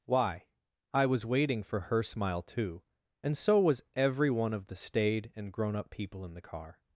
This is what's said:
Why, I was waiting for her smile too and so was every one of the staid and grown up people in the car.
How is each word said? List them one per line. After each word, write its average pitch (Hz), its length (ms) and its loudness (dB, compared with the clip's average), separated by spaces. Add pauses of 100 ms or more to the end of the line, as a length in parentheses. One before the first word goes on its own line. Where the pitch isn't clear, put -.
Why, 113 420 0 (460)
I 135 120 4
was 123 220 2
waiting 131 340 2
for 101 200 -4
her 113 200 0
smile 98 400 -2
too 90 420 -6 (400)
and 147 140 0
so 208 220 4
was 165 240 4 (100)
every 135 380 2
one 113 200 2
of 101 140 -4
the - 80 -12
staid 110 600 0
and 104 180 -10
grown 107 220 0
up 104 160 -6
people 98 340 -8
in 85 80 -12
the 87 80 -12
car. 80 400 -12 (140)